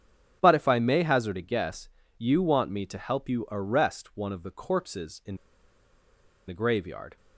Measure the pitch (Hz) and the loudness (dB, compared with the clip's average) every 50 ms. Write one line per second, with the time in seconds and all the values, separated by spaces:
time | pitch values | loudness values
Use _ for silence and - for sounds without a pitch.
0 | _ _ _ _ _ _ _ _ - 180 160 147 - 139 123 117 117 123 135 170 | _ _ _ _ _ _ _ _ 6 8 8 8 4 2 2 4 4 4 2 2
1 | 170 156 147 127 113 107 92 92 87 - 120 113 90 80 - - - - _ _ | 4 2 2 2 2 -2 -6 -6 -6 -4 -2 -2 -2 -2 -6 -10 -16 -18 _ _
2 | _ _ _ _ 117 120 139 175 190 165 147 135 110 71 98 101 98 - - 95 | _ _ _ _ 0 0 2 2 4 4 2 2 2 0 -4 -6 -6 -6 -10 -12
3 | - - 131 139 - - 123 120 107 - 107 101 98 98 113 143 156 95 - - | -6 -4 -6 -4 -4 -4 -4 -4 -4 -4 -6 -6 -4 0 2 2 2 2 -2 -8
4 | - - _ - 104 101 98 90 85 95 - - - - 185 180 180 - - 98 | -16 -14 _ -8 -6 -6 -6 -8 -10 -14 -14 -14 -4 -2 -2 -2 -2 -4 -10 -8
5 | 82 80 - - _ - 98 92 _ _ _ _ _ _ _ _ _ _ _ _ | -10 -10 -12 -16 _ -12 -12 -12 _ _ _ _ _ _ _ _ _ _ _ _
6 | _ _ _ _ _ _ _ _ _ - 90 85 110 120 117 104 85 87 64 50 | _ _ _ _ _ _ _ _ _ -14 -8 -4 0 0 0 0 -2 -6 -12 -12
7 | 50 - - _ _ _ _ | -14 -16 -18 _ _ _ _